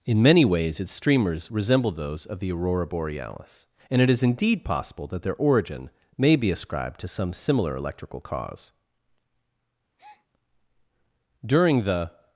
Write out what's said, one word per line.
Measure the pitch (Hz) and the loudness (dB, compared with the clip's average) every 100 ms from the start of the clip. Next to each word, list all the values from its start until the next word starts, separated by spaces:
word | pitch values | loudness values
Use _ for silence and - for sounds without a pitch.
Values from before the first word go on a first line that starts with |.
In | - 110 | 2 4
many | 123 175 | 6 8
ways | 123 85 82 82 | 6 2 0 -4
its | 92 | -8
streamers | - 147 139 95 80 - | -4 0 2 2 -4 -4
resemble | 110 101 131 120 | -4 2 2 2
those | 78 73 76 | -4 -6 -6
of | - 95 | -8 -6
the | 95 | -4
Aurora | 85 90 90 | -2 0 0
Borealis, | 82 87 80 73 57 50 - - - _ _ | -2 -4 -6 -6 -10 -12 -16 -20 -20 _ _
and | 127 | 2
it | 127 | 4
is | 123 | 4
indeed | 123 123 214 220 | 2 2 0 0
possible | - 76 - - 76 | -2 -6 -6 -12 -8
that | 90 | -6
their | 95 - | -6 0
origin | 147 123 82 67 64 _ _ - | 2 2 0 -10 -14 _ _ 0
may | 139 | 4
be | 156 110 | 4 2
ascribed | 82 - 76 65 - | -2 -4 -6 -8 -8
to | 90 | -10
some | - 92 | -6 -6
similar | 87 - 139 82 65 | -4 0 0 0 -4
electrical | 71 - - - | -8 -10 -14 -14
cause. | - 67 55 - - _ _ _ _ _ _ _ _ _ _ _ _ _ 831 831 _ _ _ _ _ _ _ _ _ _ _ _ 110 | -10 -10 -10 -14 -18 _ _ _ _ _ _ _ _ _ _ _ _ _ -20 -20 _ _ _ _ _ _ _ _ _ _ _ _ 0
During | 147 175 135 | 2 4 2
the | 98 90 85 _ _ | 2 -2 -2 _ _